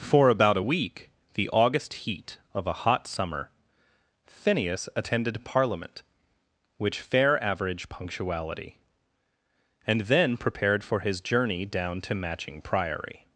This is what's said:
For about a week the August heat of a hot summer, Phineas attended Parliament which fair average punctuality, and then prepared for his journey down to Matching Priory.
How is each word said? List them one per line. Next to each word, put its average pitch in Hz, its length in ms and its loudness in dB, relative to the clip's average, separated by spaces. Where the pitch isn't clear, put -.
For 143 260 6
about 104 300 6
a 95 60 2
week 127 500 -4
the 98 140 -2
August 123 440 2
heat - 460 -10
of 95 100 -2
a 87 80 -2
hot - 340 0
summer, 80 440 -6
Phineas 104 720 -2
attended 113 500 -2
Parliament 107 560 -2
which 104 220 -2
fair 139 420 2
average 95 480 -4
punctuality, 87 880 -8
and 110 160 2
then 123 360 4
prepared 104 480 0
for 101 160 -2
his 95 180 -2
journey 110 460 0
down 92 380 -4
to - 120 -4
Matching 82 460 -8
Priory. - 640 -4